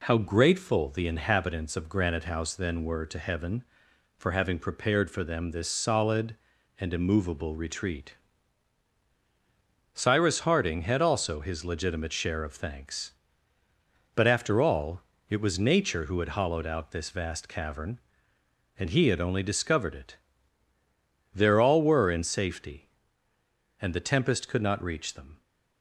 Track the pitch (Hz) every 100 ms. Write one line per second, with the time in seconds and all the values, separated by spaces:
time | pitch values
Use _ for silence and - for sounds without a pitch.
0 | - 117 98 98 143 185 - 104 71 82
1 | 85 82 76 101 90 82 80 - 80 95
2 | 87 85 85 80 80 - 87 85 80 80
3 | 78 87 - 85 87 117 - _ _ _
4 | _ _ 92 92 92 85 - 85 110 104
5 | 95 - 80 82 85 82 82 - - 110
6 | 110 110 113 110 _ _ _ - 92 85
7 | 90 107 90 76 80 78 82 - 98 73
8 | - - _ _ _ _ _ _ _ _
9 | _ _ _ _ _ _ _ _ _ -
10 | 127 139 170 - 160 165 92 80 82 131
11 | 170 139 - 76 80 80 87 85 92 80
12 | 80 - 90 80 78 - 82 69 69 -
13 | - _ _ _ _ _ _ _ _ _
14 | _ - 113 120 - 104 156 85 76 90
15 | _ _ _ 104 104 87 110 190 98 87
16 | 78 90 80 90 90 82 80 80 80 85
17 | - 90 82 80 - - 78 73 82 120
18 | _ _ _ _ _ _ _ - 90 135
19 | 151 85 87 92 95 - - 160 87 67
20 | - - _ _ _ _ _ _ _ _
21 | _ _ _ 95 104 107 127 160 151 151
22 | 95 85 82 - 95 - - 71 _ _
23 | _ _ _ _ _ _ _ _ 98 85
24 | - 139 127 120 - 123 104 101 87 80
25 | - - 69 76 _ _ _ _